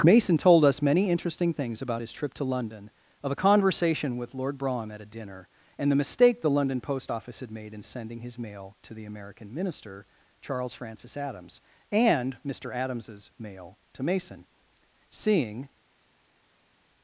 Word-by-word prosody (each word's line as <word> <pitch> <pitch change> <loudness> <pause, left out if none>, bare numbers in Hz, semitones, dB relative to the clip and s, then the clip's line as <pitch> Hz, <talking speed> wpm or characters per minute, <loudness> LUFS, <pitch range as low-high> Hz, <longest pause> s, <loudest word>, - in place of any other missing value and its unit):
Mason 185 +1 +8
told 165 -1 +8
us 140 0 +5
many 175 +7 +4
interesting 170 0 0
things 120 -7 -5
about 120 -3 -3
his 115 -1 -7
trip 145 - -5
to 140 - -3
London 110 -5 -4 0.3
of 140 -1 -3
a - - -1
conversation 175 -7 +3
with 120 +2 -8
Lord 135 +2 -3
Brougham 125 -5 -3
at 105 0 -12
a - - -14
dinner, 100 -4 -13 0.3
and 145 0 +1
the - - +3
mistake 240 - +5
the 155 - +2
London 135 -2 +1
post 135 +1 -5
office 115 +1 -6
had 130 - -10
made 110 -1 -11
in 105 - -12
sending 115 +1 -9
his 120 0 -11
mail 100 -4 -11
to - - -15
the 110 -1 -12
American 105 +1 -13
minister, 135 - -6 0.4
Charles 125 -2 -5
Francis 115 0 -11
Adams, 110 -12 -8 0.3
and 140 - +3
Mister 140 -2 -6
Adams's 120 -5 -6
mail 95 -3 -13 0.2
to - - -9
Mason. 180 +3 -2 0.6
Seeing 140 - 0
130 Hz, 165 wpm, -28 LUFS, 110-150 Hz, 0.6 s, Mason